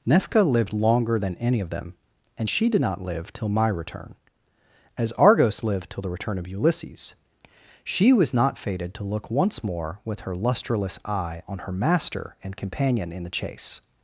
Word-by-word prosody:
Nefka 190 - +5
lived 120 - +2
longer 115 +1 +3
than 95 -3 -3
any 120 +2 0
of 95 -4 -5
them 85 +1 -8 0.5
and 110 - 0
she 230 - +3
did 205 - +3
not 95 0 -1
live 85 -2 -7
till 110 - -4
my 110 +2 +3
return, 85 -7 -6 0.8
as 115 -1 -1
Argos 180 - +6
lived 100 -5 -2
till - - -8
the 95 - -5
return 95 +2 -5
of 90 0 -7
Ulysses; 110 - 0 0.7
she 230 +9 +5
was 180 - +4
not 125 +3 +2
fated 90 -2 -5
to - - -8
look 105 +2 -5
once 185 - +2
more 85 -2 -5
with 110 -1 -6
her 95 - -6
lustreless 105 -1 -1
eye 85 -5 -4
on 95 -2 -7
her 95 - -8
master 150 - 0
and 95 +1 -9
companion 105 -3 -1
in 90 0 -8
the 85 - -8
chase. - - -3
105 Hz, 185 wpm, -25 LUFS, 90-120 Hz, 0.8 s, Argos